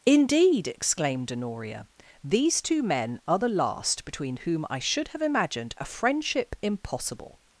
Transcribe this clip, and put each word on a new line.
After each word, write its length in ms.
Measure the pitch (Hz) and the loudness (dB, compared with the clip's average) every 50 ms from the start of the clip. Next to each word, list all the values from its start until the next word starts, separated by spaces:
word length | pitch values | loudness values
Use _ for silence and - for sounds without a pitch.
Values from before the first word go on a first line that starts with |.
| _ | _
"Indeed!" 600 | 254 285 294 285 254 285 311 359 381 330 220 160 | 8 8 8 6 6 6 6 6 6 6 4 0
exclaimed 640 | - - - - - - - 156 143 131 127 127 120 | -4 -8 -4 -2 -2 0 2 0 0 0 -2 -4 -4
Honoria. 540 | 127 120 123 120 113 113 113 107 110 107 107 _ _ - - - - _ - | -4 -4 -4 -6 -6 -8 -8 -8 -10 -12 -14 _ _ -20 -20 -20 -20 _ -2
"These 400 | 139 185 226 285 330 - - - | 0 2 4 4 2 2 0 0
two 180 | - 330 311 | 0 0 0
men 400 | 262 202 147 127 113 117 120 - _ | 2 2 0 0 0 -2 -6 -8 _
are 100 | - 165 | 0 0
the 100 | 190 240 | 2 2
last 560 | 240 214 175 139 110 - - 113 - - - - | 0 2 2 2 0 0 -2 -4 -4 -4 -4 -6
between 340 | - - - 151 131 127 | -12 -8 -6 -6 -6 -6
whom 280 | 131 - 170 170 160 156 | -4 -2 -2 -2 -2 -2
I 120 | - 131 131 | -4 -6 -6
should 300 | - - - 294 311 - | -2 -2 -2 -2 -4 -6
have 120 | - 302 | -4 -2
imagined 540 | 311 302 285 240 185 156 - 117 165 233 - | -2 0 2 0 0 0 -2 -6 -8 -8 -10
a 80 | - - | -10 -10
friendship 720 | - - - - 247 277 302 302 - - 277 240 _ - - - | -10 -6 0 0 2 2 0 -2 -2 -2 -2 -2 _ -8 -4 -4
impossible." 760 | 208 208 190 - - - 127 - - 120 - - - - _ _ _ _ _ | -4 -4 -4 -6 -8 -8 -6 -6 -8 -8 -8 -12 -18 -18 _ _ _ _ _